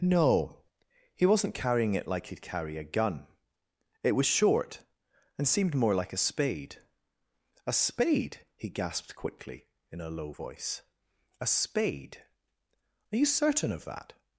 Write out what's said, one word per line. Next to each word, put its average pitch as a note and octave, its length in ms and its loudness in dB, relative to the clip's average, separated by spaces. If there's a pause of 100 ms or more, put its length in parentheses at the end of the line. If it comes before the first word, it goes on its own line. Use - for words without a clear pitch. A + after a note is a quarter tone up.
"No, D3+ 600 4 (500)
he - 140 4
wasn't G3 260 2
carrying A#2+ 400 2
it F#2+ 140 -2
like F2+ 200 -2
he'd F2 140 -10
carry D#2+ 360 -6
a D#2 60 -8
gun. D#2+ 440 -2 (760)
It B2 100 4
was C3 120 2
short - 580 2 (540)
and C#3+ 100 0
seemed F#3 280 0
more A#2 180 4
like F2+ 180 0
a F#2+ 60 -6
spade." G#2+ 600 -2 (920)
"A B2 60 0
spade!" A#3 680 0 (160)
he - 140 -8
gasped - 460 -6
quickly - 520 -8 (260)
in E2+ 80 -10
a E2 100 -6
low D#2+ 220 -6
voice. - 540 -10 (580)
"A A#2 60 -2
spade! - 760 -4 (880)
Are G#3+ 60 -2
you C4+ 80 4
certain C#4 480 2
of D#2 140 -8
that?" - 300 -12 (240)